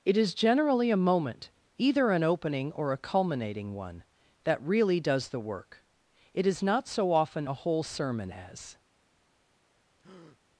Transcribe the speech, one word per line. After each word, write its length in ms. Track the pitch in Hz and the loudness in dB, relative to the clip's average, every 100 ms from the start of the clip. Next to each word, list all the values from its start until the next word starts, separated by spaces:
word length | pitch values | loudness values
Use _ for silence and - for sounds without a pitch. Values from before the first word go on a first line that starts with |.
It 140 | - 202 | 4 4
is 160 | 208 | 2
generally 560 | - 220 254 302 247 240 | 2 4 4 4 2 2
a 160 | 202 | 2
moment 460 | 180 180 139 107 - _ _ - | 4 2 0 -8 -16 _ _ 0
either 320 | 254 285 247 | 2 4 2
an 140 | 180 | 4
opening 480 | 160 175 160 139 139 | 2 0 -2 -4 -4
or 200 | 156 147 | -4 -4
a 60 | 135 | -4
culminating 760 | - 196 185 135 107 104 101 | 0 0 2 -2 -4 -6 -8
one 280 | 98 92 87 - _ _ _ | -8 -10 -14 -18 _ _ _
that 160 | - 156 | -2 -2
really 380 | 143 214 208 180 | 0 2 2 2
does 300 | 156 139 - | 2 0 -2
the 100 | 127 | -8
work. 460 | 107 95 - - _ _ _ _ _ | -6 -8 -10 -20 _ _ _ _ _
It 140 | - 190 | -2 0
is 160 | 180 | 0
not 240 | 196 233 - | 0 0 -2
so 240 | - 185 | -2 2
often 360 | 160 156 165 | 2 2 -4
a 80 | 143 | -6
whole 300 | 139 175 160 | -4 -2 -2
sermon 480 | 156 - 139 117 95 | -4 -4 -4 -4 -6
as 460 | 98 92 - - - _ _ _ _ _ _ _ _ _ _ _ _ 175 185 160 123 _ | -12 -16 -18 -20 -20 _ _ _ _ _ _ _ _ _ _ _ _ -20 -20 -20 _ _